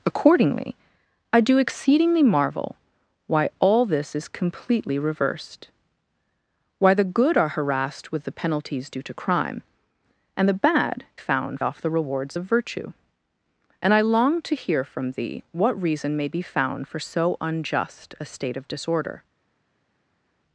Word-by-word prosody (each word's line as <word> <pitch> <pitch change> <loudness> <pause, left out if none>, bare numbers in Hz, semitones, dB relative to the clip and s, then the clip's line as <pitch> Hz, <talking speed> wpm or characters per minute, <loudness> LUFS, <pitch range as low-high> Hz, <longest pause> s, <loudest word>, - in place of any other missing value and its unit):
Accordingly, 315 +4 +4 0.6
I 235 - +7
do 260 +4 +5
exceedingly 305 +5 +4
marvel 145 - +2 0.5
why 155 -1 +2
all 220 +6 +5
this 150 -7 -2
is 150 +3 -5
completely 180 - -2
reversed 150 -2 -4 1.1
why 190 0 +7
the 205 - +4
good 235 - +2
are 155 - +4
harassed 140 -2 -3
with 155 -2 -4
the - - -7
penalties 150 -5 -4
due 130 - -9
to - - -10
crime, - - -2 0.7
and 195 0 +3
the - - +3
bad 295 - +2
found - - -2
off - - -3
the 160 - -2
rewards 140 -1 -3
of 175 - -4
virtue; 235 +4 -2 0.9
and 200 +3 +4
I 215 - +6
long 245 +9 +3
to 310 - -2
hear 165 - -1
from 130 -2 -6
thee - - -7
what 195 +4 0
reason 150 -3 -2
may 145 -1 -2
be 170 +4 -4
found 135 -3 -2
for 160 - -8
so 170 +3 -1
unjust 160 -1 -4
a 150 - -8
state 135 -1 -6
of 135 - -15
disorder. 160 +2 -4
165 Hz, 145 wpm, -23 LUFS, 145-225 Hz, 1.1 s, I